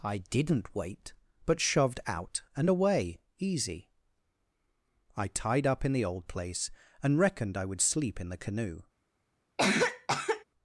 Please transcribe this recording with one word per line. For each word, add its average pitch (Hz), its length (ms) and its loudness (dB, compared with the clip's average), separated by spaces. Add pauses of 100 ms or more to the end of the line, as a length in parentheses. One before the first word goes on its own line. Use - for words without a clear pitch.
I 104 160 -4
didn't 135 560 0
wait, 98 380 -8 (320)
but 165 140 4
shoved 135 480 2
out 90 360 -6 (120)
and 160 140 2
away 180 500 2 (180)
easy. 143 540 -4 (1200)
I 101 120 0
tied 135 400 0
up 131 160 2
in 135 80 2
the 127 140 2
old 90 220 -6
place, 90 440 -6 (320)
and 143 160 4
reckoned 117 380 2
I 95 80 -2
would 95 160 -4
sleep 131 400 0
in 87 80 -8
the 90 80 -8
canoe. 101 460 -6 (1800)